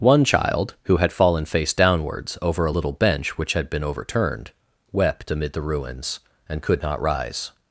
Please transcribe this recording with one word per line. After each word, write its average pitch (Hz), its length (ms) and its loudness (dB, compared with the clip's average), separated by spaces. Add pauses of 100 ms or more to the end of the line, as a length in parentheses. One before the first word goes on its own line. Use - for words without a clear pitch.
One 135 240 6
child, - 480 0 (120)
who 92 100 4
had 87 160 2
fallen 85 340 4
face 80 280 -2
downwards 87 680 0
over 85 240 0
a 78 60 0
little 76 240 -2
bench 82 460 0
which - 160 -4
had 78 120 -2
been 76 160 -4
overturned, 73 680 -4 (420)
wept 90 380 -2
amid 76 220 -2
the 80 100 -4
ruins, 65 560 -6 (280)
and 78 140 -6
could 87 220 0
not 76 180 -4
rise. 69 500 -4 (200)